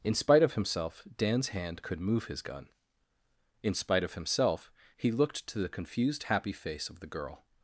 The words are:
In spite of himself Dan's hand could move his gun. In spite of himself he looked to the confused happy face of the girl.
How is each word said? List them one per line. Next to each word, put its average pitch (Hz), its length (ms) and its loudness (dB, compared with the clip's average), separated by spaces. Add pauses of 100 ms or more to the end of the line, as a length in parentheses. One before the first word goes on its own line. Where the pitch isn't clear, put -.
In 104 100 0
spite 151 300 8
of - 120 2
himself 87 480 -4 (140)
Dan's 120 320 2
hand 87 320 -6
could 85 180 -4
move 110 260 2
his - 160 -8
gun. 69 280 -10 (920)
In 104 100 0
spite 92 300 0
of 87 120 -8
himself 90 560 0 (240)
he 117 160 0
looked 139 360 0
to 107 120 -6
the 90 100 0
confused 110 540 -2
happy 104 280 0
face - 380 -8
of 80 100 -16
the 87 80 -12
girl. 76 360 -8 (200)